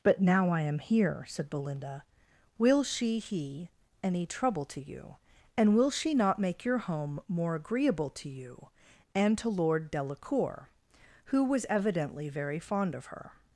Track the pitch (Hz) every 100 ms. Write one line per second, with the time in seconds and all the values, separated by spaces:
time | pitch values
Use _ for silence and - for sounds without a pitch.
0 | 202 185 185 185 180 165 151 147 - 226
1 | 180 135 131 - 147 147 139 139 139 139
2 | _ _ _ _ _ - 233 277 269 -
3 | 233 226 - 190 139 139 175 _ _ _
4 | 190 180 175 - 262 175 143 - 143 -
5 | - - _ _ _ - 214 214 269 -
6 | 320 285 196 202 185 175 240 247 185 156
7 | 147 147 - 170 170 160 156 240 285 160
8 | 143 - 147 131 127 127 - _ _ _
9 | _ 196 208 220 233 190 160 160 160 151
10 | 139 143 - 277 170 - - _ _ _
11 | - - - 269 262 269 - 208 208 170
12 | 143 143 151 143 143 156 - 196 196 127
13 | - - - - _